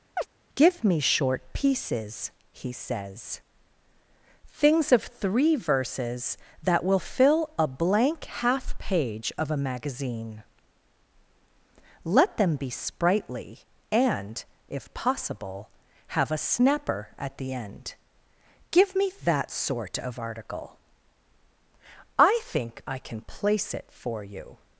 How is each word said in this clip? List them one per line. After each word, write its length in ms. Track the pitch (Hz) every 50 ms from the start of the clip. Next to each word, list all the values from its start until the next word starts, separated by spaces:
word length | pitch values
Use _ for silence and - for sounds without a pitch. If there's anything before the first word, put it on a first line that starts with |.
| _ _ _ 719 508 _ _ _ _ _ _
"Give 280 | - 285 359 - - -
me 160 | 202 175 156
short 540 | 139 - - - 139 131 131 - - - -
pieces," 760 | - - 277 269 - - - 131 113 110 104 110 - - - _ _ _ _
he 220 | _ - - 123 123
says; 680 | - - - 123 104 98 98 95 - - - - - _ _ _ _ _ _ _ _ _ _ _ _ _ _ _ _ _ _ - _ - -
"things 400 | _ - - 294 311 330 294 -
of 120 | 254 214 -
three 520 | - - - - 185 190 247 285 320 320
verses 840 | 247 170 - 139 131 127 - - - 123 120 123 123 - - - - - - - -
that 220 | - 185 175 - -
will 160 | 185 196 185
fill 520 | - - - - 254 277 311 330 330 - -
a 100 | - 160
blank 580 | 139 127 - 170 180 202 214 240 285 330 - -
half 520 | - - - - 240 262 262 - - -
page 540 | - - - 196 170 139 117 107 110 - - -
of 120 | - 160 139
a 80 | 156
magazine. 840 | 139 139 135 127 123 - 147 127 123 139 127 117 113 113 113 110 107 - _ _ _ _ _ _ _ _ _ _ _ _ _ _ _ _ _ _ _ _ _ _ _ _ _ _ - - - - _ -
Let 320 | 165 180 254 359 - -
them 220 | - 202 175 156
be 120 | 135 139 127
sprightly, 920 | - - - - - _ 170 175 196 214 - - 127 117 85 90 107 - - _ _ _ _ _
and, 520 | - 226 262 254 160 101 - 101 113 - - _ _ _ _
if 260 | _ - 139 - - _
possible, 800 | - - 247 269 254 - - - - 104 95 95 98 107 _ _ _ _ _ _ _ _
have 240 | - - 170 143 123
a 60 | 156
snapper 720 | 151 - - - - 247 269 294 - - - 101 101 107 - -
at 200 | - 143 135 -
the 160 | - 135 131 131
end. 420 | 127 110 101 - - - - - _ _ _ _ _ _ _ _ _ _ - _ _ - _
Give 220 | - 339 403 381 -
me 180 | 381 403 381 - - -
that 280 | 175 156 139 131 -
sort 480 | - - - - 135 117 110 - - -
of 200 | - 127 117 123
article. 580 | 117 113 110 113 - - - 82 - - - _ _ _ _ _ _ _ _ _ _ _ _ _ _ _ _ _ _ _ _ _ _ - - - - _ _ -
I 220 | 294 381 466 466 -
think 380 | - - 147 117 120 - - -
I 140 | - 135 131
can 220 | _ - 120 110
place 520 | - - - - - 208 214 208 - - -
it 160 | - - _ -
for 280 | - - 123 117 107 104
you." 340 | 98 98 92 69 58 123 _ _ _ _